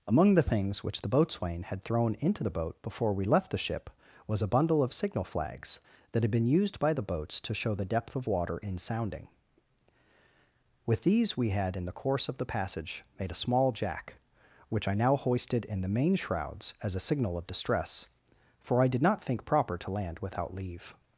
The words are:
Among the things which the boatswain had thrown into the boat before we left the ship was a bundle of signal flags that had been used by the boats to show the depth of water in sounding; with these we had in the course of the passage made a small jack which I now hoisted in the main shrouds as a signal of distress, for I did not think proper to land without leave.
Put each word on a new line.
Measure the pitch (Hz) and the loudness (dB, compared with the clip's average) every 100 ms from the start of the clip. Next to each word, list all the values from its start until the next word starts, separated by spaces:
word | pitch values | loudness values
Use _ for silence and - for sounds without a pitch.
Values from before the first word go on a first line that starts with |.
| - | 4
Among | 120 196 | 6 8
the | 185 | 6
things | - 110 98 98 | 4 2 2 -2
which | 101 - | -4 -4
the | 104 | 2
boatswain | 131 165 - 90 85 | 4 4 2 -2 -4
had | 87 95 | -6 -8
thrown | - 117 117 107 | 0 2 2 2
into | 156 208 | 0 2
the | 113 | -2
boat | 87 82 - | -2 -4 -4
before | 113 - 113 | -10 -2 0
we | 98 | 0
left | 98 165 - | 2 2 2
the | 104 | -4
ship | - 78 - - - - - | -4 -6 -8 -20 -20 -18 -4
was | 107 | -2
a | 101 | 2
bundle | 123 156 156 | 4 4 2
of | 131 | 2
signal | - 202 131 | 0 -2 -2
flags | 92 - 76 - - - _ - _ | -2 -4 -4 -6 -8 -8 _ -20 _
that | 117 | 0
had | 113 | 2
been | 117 117 | 2 4
used | 160 202 - | 2 2 0
by | 151 | 0
the | 147 | 0
boats | 104 85 76 - | -2 -4 -4 -6
to | - | -4
show | 110 120 | -2 -2
the | 101 | -2
depth | 95 113 - | 0 0 0
of | 135 127 | -6 0
water | 92 87 87 | 0 0 -4
in | 101 90 | -4 -2
sounding; | - 113 110 76 - _ _ _ _ _ _ _ _ _ _ _ _ _ _ _ - | -2 -2 -4 -6 -14 _ _ _ _ _ _ _ _ _ _ _ _ _ _ _ 0
with | 113 | 2
these | 170 220 220 - | 4 4 2 0
we | 117 | 0
had | 98 95 90 | 2 0 -2
in | 90 | -6
the | |
course | - 135 135 - | -4 -2 0 -2
of | 127 | -4
the | 127 | -4
passage | 110 95 - 78 - - - | -4 -2 -4 -6 -12 -16 -8
made | 92 | -6
a | 82 | -2
small | - 123 131 | 0 2 2
jack | 113 101 78 - - _ _ _ _ _ | 0 -4 -6 -12 -20 _ _ _ _ _
which | 110 - | -2 0
I | |
now | 101 123 139 | 2 2 2
hoisted | 131 123 - 120 101 | 2 0 0 -2 0
in | 101 | -4
the | 92 | 0
main | 110 156 190 | 2 2 0
shrouds | - 87 71 80 - - | 0 -4 -4 -8 -10 -6
as | 107 90 | -4 -2
a | - | 0
signal | 147 107 87 | 0 0 -2
of | 85 | -4
distress, | 92 - 104 80 - - _ _ _ _ _ | -4 0 0 0 -4 -6 _ _ _ _ _
for | - 123 | 0 4
I | 131 | 4
did | 123 | 4
not | 165 208 | 2 2
think | - 117 | -2 -6
proper | - 151 131 | 2 2 2
to | 87 - | -4 -4
land | 98 92 82 | -4 -4 -6
without | 95 - 82 | -6 -4 -6
leave. | 92 95 87 - - _ | -6 -8 -10 -14 -20 _